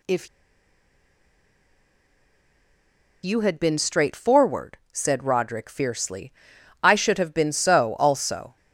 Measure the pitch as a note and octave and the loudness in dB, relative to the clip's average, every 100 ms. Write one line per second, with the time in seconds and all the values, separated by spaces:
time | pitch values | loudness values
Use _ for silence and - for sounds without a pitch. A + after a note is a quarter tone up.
0 | - F3+ - _ _ _ _ _ _ _ | -4 -6 -6 _ _ _ _ _ _ _
1 | _ _ _ _ _ _ _ _ _ _ | _ _ _ _ _ _ _ _ _ _
2 | _ _ _ _ _ _ _ _ _ _ | _ _ _ _ _ _ _ _ _ _
3 | _ _ F3+ A3+ G#3 D#3+ E3 D3+ - F3 | _ _ -4 0 0 0 0 0 -2 0
4 | D3 - - C#4 A#3+ A2 B1+ - _ - | -2 -2 2 4 4 -2 -10 -20 _ -6
5 | - C3+ C3+ B2 A2+ A2+ - - C3+ A2+ | -2 -2 0 0 -2 -8 -10 -6 -4 -4
6 | - F#2+ - _ - - - _ G#3+ G#3 | -8 -10 -16 _ -20 -20 -20 _ 2 4
7 | - F#3+ E3 D#3+ D3+ D3 - E3+ A2+ - | 2 0 -2 0 -2 0 2 4 2 2
8 | D3 C#3 - F2+ - _ _ | 0 0 -4 -8 -12 _ _